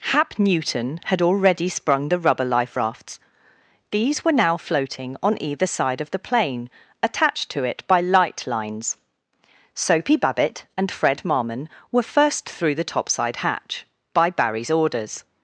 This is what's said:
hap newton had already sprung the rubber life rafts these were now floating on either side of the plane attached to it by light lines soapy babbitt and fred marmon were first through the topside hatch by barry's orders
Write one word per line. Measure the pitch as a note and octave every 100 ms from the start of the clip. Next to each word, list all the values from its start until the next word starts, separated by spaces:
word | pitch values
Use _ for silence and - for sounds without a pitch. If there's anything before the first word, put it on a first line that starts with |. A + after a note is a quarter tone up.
hap | - C#4 D#4 -
newton | G3+ E3+ D#3+ B2 A#2+ E3
had | - F3+
already | F3 G3+ F#3+ F3 F3+
sprung | - - C#3 D3
the | F3
rubber | E3 C3
life | B2+ B2 A#2+
rafts | C3 A2+ A2+ - - _ _ _ _ _ _ _
these | G#3+ B3 D4+
were | E4
now | C#4+ E3+ E3+
floating | - D#3 C3+ - B2+ C3+
on | G3+ A3
either | D3+ C#3+ F#3
side | - C3+ C3
of | D3+
the | -
plane | - A#3+ D#3+ B2 A#2+ - _ _
attached | A3+ - D#4 - -
to | D3 B2+
it | - -
by | F3+
light | F3+ F#3+ F3+ - -
lines | A#2 G#2+ G#2+ - - _ _ _ _ _ _ _
soapy | - - E3 E3 D4
babbitt | C#3 B2 D3 - - -
and | F#3+
fred | - D3 C#3 F3+
marmon | C#3 A#2 A#2 D#3 - _
were | A#3+ A3+ -
first | D4 - -
through | - E3 C#3+
the | D#3+
topside | C3+ - - A#2+ -
hatch | E3+ B2 - - - _ _
by | - A3+
barry's | F3 A#2 A2 A#2+
orders | D#3+ D#3 A#2+ A2 - _ _